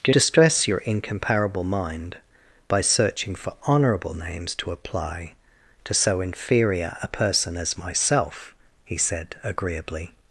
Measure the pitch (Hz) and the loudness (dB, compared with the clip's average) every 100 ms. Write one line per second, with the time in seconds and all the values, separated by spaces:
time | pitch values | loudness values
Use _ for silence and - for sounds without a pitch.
0 | - 135 - - 160 - - 95 - 107 | 6 4 6 6 6 4 0 0 0 -2
1 | - 104 - 107 104 98 90 98 85 80 | -2 -6 0 2 2 -2 -2 -2 -2 -6
2 | 85 - _ _ _ _ _ 101 - - | -10 -14 _ _ _ _ _ 2 4 4
3 | 104 - 101 90 - - - 143 135 95 | 2 0 -8 -6 -8 -6 2 4 6 2
4 | 82 82 82 85 85 - - 87 - 92 | -2 -8 -8 -8 -8 -8 -8 -8 -6 -4
5 | 78 85 85 _ _ _ _ _ - - | -4 -6 -12 _ _ _ _ _ -4 0
6 | - 92 92 - - 120 110 90 82 - | 2 2 -2 -6 2 4 4 0 -4 -8
7 | - - 107 90 - 85 85 - 87 - | -10 -2 0 0 -2 -4 -6 -6 -6 -2
8 | - 143 92 - - _ _ _ - 87 | 2 2 0 -8 -18 _ _ _ -10 -4
9 | - 85 80 - 110 92 92 80 - 80 | -2 -4 -8 -10 -8 -4 -4 -6 -8 -10
10 | 87 _ _ | -10 _ _